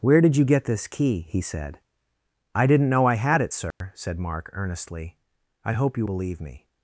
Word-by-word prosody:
"Where 140 +7 +7
did 165 -3 +6
you 145 0 +5
get 140 -1 +3
this 115 -4 -3
key?" 130 - -1
he 95 - -2
said. 75 -4 -8 0.7
"I 120 +5 +3
didn't 140 -1 +5
know 130 0 +4
I 125 -1 +4
had 135 +7 +3
it, - - -2
sir," 95 +1 -7
said 85 -2 -7
Mark, 85 -2 -7
earnestly. 85 -3 -8 0.5
"I 115 - -1
hope 130 +3 -1
you 110 -2 -1
believe 95 -4 -5
me." 70 -6 -15
110 Hz, 200 wpm, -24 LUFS, 90-135 Hz, 0.7 s, Where